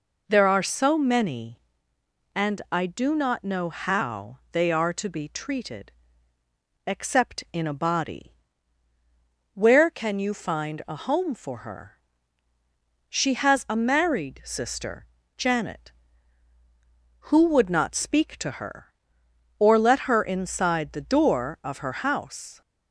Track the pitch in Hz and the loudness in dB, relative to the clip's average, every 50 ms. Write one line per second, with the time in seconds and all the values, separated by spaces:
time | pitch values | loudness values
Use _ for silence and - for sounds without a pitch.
0 | _ _ _ _ _ _ 208 208 196 190 190 196 180 - - - 262 277 320 320 | _ _ _ _ _ _ 6 6 6 6 4 2 2 -2 -2 2 2 2 4 2
1 | 285 247 247 240 226 175 131 117 113 117 117 _ _ _ _ _ _ _ _ _ | 2 2 2 2 2 0 -4 -6 -10 -12 -14 _ _ _ _ _ _ _ _ _
2 | _ _ _ _ _ _ _ 196 202 208 208 185 - _ - 175 185 180 175 - | _ _ _ _ _ _ _ -2 -2 -2 -2 -6 -6 _ -4 -2 -2 -4 -4 -2
3 | 247 277 311 302 285 254 240 - - 196 190 185 175 165 - - - - 190 202 | -2 0 0 0 0 -2 -2 -4 -4 -4 -4 -2 -4 -6 -6 -6 -2 -2 0 0
4 | 139 123 110 101 101 110 131 _ _ _ - 170 175 170 165 160 165 170 170 - | -2 -4 -6 -8 -10 -12 -18 _ _ _ -2 0 2 2 2 2 0 0 -2 -4
5 | - 202 170 160 147 151 _ - - - 277 262 - - 120 101 98 - _ _ | -8 -6 -6 -8 -10 -8 _ -12 -8 -6 -6 -6 -6 -8 -12 -14 -14 -18 _ _
6 | _ _ _ _ _ _ _ _ _ _ _ _ _ _ _ _ _ 190 196 _ | _ _ _ _ _ _ _ _ _ _ _ _ _ _ _ _ _ -8 -6 _
7 | - - - 262 240 _ - - - _ - 170 160 156 143 139 170 170 170 170 | -8 2 2 2 2 _ -6 -16 -14 _ -6 -4 -4 -4 -4 -2 -2 0 0 0
8 | 151 - 82 - - - _ _ _ _ _ _ _ _ _ _ _ _ _ _ | -2 -4 -10 -14 -16 -20 _ _ _ _ _ _ _ _ _ _ _ _ _ _
9 | _ _ _ _ _ _ _ _ _ _ _ 196 202 226 247 285 320 339 _ - | _ _ _ _ _ _ _ _ _ _ _ 4 6 6 8 8 6 4 _ -4
10 | 226 220 202 196 196 202 208 - - 185 165 156 151 151 156 156 - - 156 147 | -6 -4 -4 -2 -4 -4 -6 -6 -4 -4 -2 -2 -4 -6 -8 -10 -10 -10 -10 -8
11 | - - 277 339 370 339 233 - - - 123 113 - 113 98 - - 104 _ _ | -2 0 0 0 0 -2 -6 -8 -8 -10 -10 -10 -10 -14 -14 -14 -16 -20 _ _
12 | _ _ _ _ _ _ _ _ _ _ _ _ _ _ _ _ _ _ _ _ | _ _ _ _ _ _ _ _ _ _ _ _ _ _ _ _ _ _ _ _
13 | _ _ - - - 277 254 - 277 277 277 262 - - 220 226 233 247 269 302 | _ _ -6 -2 0 0 0 2 2 2 2 2 0 -4 -2 -2 0 2 2 2
14 | 349 349 294 196 147 135 131 - - - - - 123 - - - - 104 87 - | 2 0 0 -2 -4 -6 -12 -16 -14 -10 -8 -8 -6 -8 -8 -8 -8 -10 -10 -12
15 | - _ _ _ _ _ _ - - 254 247 240 202 113 - - _ - _ _ | -16 _ _ _ _ _ _ -4 -2 0 0 0 -2 -6 -10 -14 _ -20 _ _
16 | _ _ _ _ _ _ _ _ _ _ _ _ _ _ _ _ _ _ _ _ | _ _ _ _ _ _ _ _ _ _ _ _ _ _ _ _ _ _ _ _
17 | _ _ _ _ - - 294 311 330 339 302 262 214 180 180 160 139 - - - | _ _ _ _ -4 4 6 6 6 6 6 4 4 4 2 0 0 0 -2 -8
18 | - - - 302 311 - - - - 147 - - 107 - - - - _ _ _ | -4 0 0 0 0 0 -6 -8 -8 -8 -6 -6 -10 -10 -10 -14 -20 _ _ _
19 | _ _ _ _ _ _ _ _ _ _ _ _ 208 214 220 220 220 233 262 269 | _ _ _ _ _ _ _ _ _ _ _ _ 4 6 6 6 6 4 4 4
20 | - - 240 220 - - 190 185 185 - - - 190 175 170 160 151 143 - 151 | 2 0 2 2 2 0 -4 -4 -4 -6 -4 -2 0 0 0 0 -2 -6 -8 -12
21 | 139 - 262 294 320 254 160 127 120 139 165 _ - 143 135 - - 131 127 - | -4 0 2 4 4 4 2 0 -2 -6 -8 _ -10 -10 -8 -6 -6 -8 -6 -4
22 | - 269 285 185 - - - - - - - - _ _ _ _ _ _ | -4 -2 -2 -4 -6 -10 -16 -16 -16 -18 -20 -20 _ _ _ _ _ _